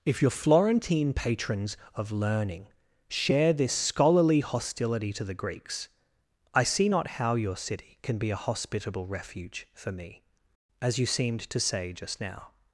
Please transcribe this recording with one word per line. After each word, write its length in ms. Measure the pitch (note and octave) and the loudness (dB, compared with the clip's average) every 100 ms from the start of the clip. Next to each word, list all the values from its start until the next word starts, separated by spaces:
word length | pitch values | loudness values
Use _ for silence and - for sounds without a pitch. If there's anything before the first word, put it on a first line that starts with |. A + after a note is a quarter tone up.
If 180 | - C3 | 0 2
your 100 | C3+ | 2
Florentine 800 | - D#3 D#3 G#3 A#3 - D#3+ D3 | 2 6 6 6 2 2 2 2
patrons 640 | C3 B2 A2+ - G#2 G#2 - - | 0 -2 -2 -2 -2 -4 -6 -10
of 180 | - G#2+ | -8 -4
learning 560 | G#2 G#2+ G#2+ G2+ F2 G2+ _ _ _ _ | -2 0 0 -2 -6 -14 _ _ _ _
share 460 | - - C#3 D#3 | -4 2 4 4
this 200 | D3+ B2+ | 4 0
scholarly 640 | - - - D3 F3 E3 D#3 | 0 -2 4 6 6 6 4
hostility 760 | C#3 A#2+ - - A#2 A#2 G#2 | 2 -4 -6 -4 -2 -2 -2
to 100 | G2+ | -4
the 120 | G2 | -6
Greeks, 540 | F#2 G2+ D#2+ - - - _ _ _ _ _ _ | -4 -6 -8 -10 -10 -10 _ _ _ _ _ _
I 100 | - | 0
see 260 | B2+ - G3+ | 2 2 4
not 200 | F#3 - | 4 0
how 280 | - A#2 A#2+ | -2 0 0
your 220 | G#2 F2+ | 0 -4
city 400 | - G#2 - _ | -8 -8 -10 _
can 160 | - G#2+ | -4 -2
be 120 | A2 | -2
a 60 | G2 | -2
hospitable 680 | - A#2 - G#2 G#2+ F#2+ F#2 | -4 -4 -4 -6 -4 -6 -6
refuge 600 | F#2+ - F#2+ F2+ - - | -8 -8 -12 -10 -12 -16
for 180 | - - | -10 -10
me, 300 | F#2 F2 - _ _ _ _ _ _ | -8 -12 -18 _ _ _ _ _ _
as 160 | B2 A#2 | -4 -2
you 80 | B2 | -2
seemed 360 | - A#2+ A2+ | -2 -2 -4
to 180 | - B2 | -6 -4
say 320 | - G2+ F2+ | -2 -4 -8
just 280 | F2+ - - | -10 -12 -10
now." 300 | G2+ F#2+ - _ _ | -10 -10 -18 _ _